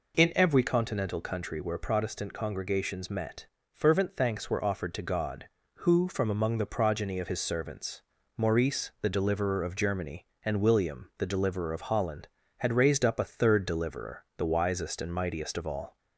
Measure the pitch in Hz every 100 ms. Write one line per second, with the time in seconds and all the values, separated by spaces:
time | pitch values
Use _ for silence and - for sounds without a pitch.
0 | _ - 165 - 180 139 120 - - 104
1 | 95 87 - 90 87 78 76 85 - 107
2 | 107 - 101 - 107 95 92 98 92 90
3 | 90 98 80 - - _ _ _ 151 165
4 | 185 - 123 107 - 113 101 98 92 -
5 | 87 87 73 67 - _ _ - - 175
6 | 180 - 113 104 110 113 104 - 110 107
7 | 101 92 90 90 - 82 80 - - -
8 | _ _ _ - 110 113 131 - - _
9 | 104 98 101 101 101 98 87 98 101 98
10 | 76 80 _ _ 107 104 107 113 85 65
11 | - - 92 95 95 92 82 80 - 110
12 | 90 73 - _ _ _ 120 117 139 139
13 | 120 - 98 - 117 107 92 82 82 64
14 | 57 64 _ - 85 82 90 90 78 -
15 | 82 87 90 82 76 87 80 71 69 _
16 | _